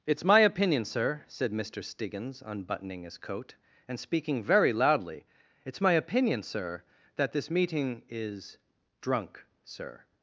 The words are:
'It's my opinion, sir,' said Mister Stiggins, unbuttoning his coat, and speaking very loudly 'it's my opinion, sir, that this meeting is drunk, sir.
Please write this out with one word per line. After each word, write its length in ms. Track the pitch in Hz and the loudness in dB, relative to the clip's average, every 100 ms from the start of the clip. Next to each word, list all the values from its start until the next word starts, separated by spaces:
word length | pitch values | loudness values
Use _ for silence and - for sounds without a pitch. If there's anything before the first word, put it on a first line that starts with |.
| - | 0
'It's 160 | 147 | 2
my 160 | 185 214 | 6 8
opinion, 440 | 214 196 196 139 | 8 4 2 2
sir,' 380 | 107 120 120 147 - | 0 0 0 -2 -10
said 260 | - 123 | -2 0
Mister 300 | 107 104 - | 0 -2 -6
Stiggins, 580 | - - 104 98 123 131 | -10 -8 -6 -6 -8 -10
unbuttoning 600 | 110 104 92 101 95 92 | -8 -8 -4 -6 -6 -10
his 160 | 87 - | -10 -12
coat, 340 | - 98 131 - _ _ - | -8 -8 -8 -20 _ _ -10
and 120 | 123 | -10
speaking 440 | - 165 156 131 | -4 -4 0 -2
very 300 | 107 202 156 | 4 4 4
loudly 520 | 110 135 147 87 78 - _ _ _ | 4 4 4 -2 -10 -16 _ _ _
'it's 160 | 135 - | -12 0
my 100 | 190 | 4
opinion, 500 | 165 - 233 254 120 | 4 2 0 2 0
sir, 440 | - 107 87 85 _ _ _ - | -2 -4 -4 -8 _ _ _ -4
that 160 | 135 | -2
this 180 | 156 135 | -2 -2
meeting 520 | 170 175 156 135 117 _ | 0 0 0 -2 -4 _
is 520 | 117 110 101 - - _ _ _ _ | -6 -6 -8 -12 -20 _ _ _ _
drunk, 440 | 127 123 92 - - _ | -2 0 -2 -14 -20 _
sir. 400 | - - 73 60 _ _ | -20 -12 -12 -12 _ _